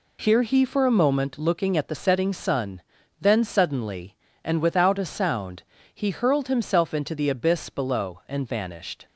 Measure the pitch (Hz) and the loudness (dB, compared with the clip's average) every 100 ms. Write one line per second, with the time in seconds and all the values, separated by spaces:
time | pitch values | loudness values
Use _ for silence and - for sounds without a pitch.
0 | _ - - 226 233 262 262 277 262 220 | _ -4 2 2 4 2 2 2 2 4
1 | 151 135 139 - 156 170 196 180 - 151 | 4 2 -2 -2 -2 0 0 -2 -2 -2
2 | - 185 190 190 - 139 101 92 _ _ | 0 0 0 -2 -2 -2 -2 -8 _ _
3 | _ _ 202 220 226 - 175 135 110 92 | _ _ 2 2 2 2 2 0 -4 -6
4 | 92 _ _ _ - 160 170 175 185 196 | -10 _ _ _ -2 0 2 4 2 2
5 | 180 - 180 117 92 92 _ _ _ - | -4 -2 -2 -2 -4 -10 _ _ _ -6
6 | 208 - 247 294 254 254 - 180 165 151 | -6 -2 0 0 0 -2 2 2 2 -2
7 | 143 147 147 131 165 170 - - 131 120 | -4 -2 -2 0 0 -2 -4 -6 -2 -2
8 | 98 90 - 143 131 117 90 85 - - | -2 -8 -8 -6 -4 -4 -6 -10 -14 -14
9 | - | -18